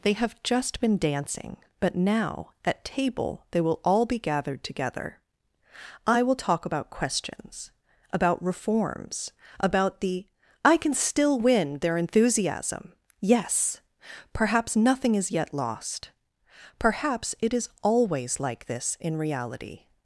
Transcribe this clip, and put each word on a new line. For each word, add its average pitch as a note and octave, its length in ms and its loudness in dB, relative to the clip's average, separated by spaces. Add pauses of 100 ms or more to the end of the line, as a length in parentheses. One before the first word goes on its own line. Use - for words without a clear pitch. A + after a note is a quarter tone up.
They G#3 120 2
have A3 300 -2
just - 360 0
been A3 180 2
dancing, - 600 -2 (220)
but F#3 160 0
now G3 560 0 (140)
at - 200 -2
table - 640 -4
they E3+ 100 2
will D#3+ 220 0
all G#3 220 4
be A#3 140 -2
gathered C#3+ 440 -4
together... - 560 -8 (840)
I A#3 160 4
will B3+ 140 4
talk F3+ 300 0
about D#3 260 -4
questions, - 800 -6 (400)
about F3+ 320 2
reforms, - 880 -2 (280)
about F#3+ 400 2
the... F#3 280 -4 (360)
I D#4+ 140 8
can D#4 160 0
still C#4+ 460 2
win G3 400 2
their E3 180 2
enthusiasm! G#3+ 960 2 (260)
Yes! - 640 2 (500)
Perhaps A3+ 440 0
nothing A#3+ 400 4
is F#3+ 160 -2
yet E3 220 -2
lost... - 580 -6 (680)
Perhaps A#3 640 0
it A3+ 120 0
is A#3+ 160 -2 (120)
always G3 580 2
like C3 260 -4
this - 340 -6
in D#3+ 180 -2
reality. C3+ 680 -6 (200)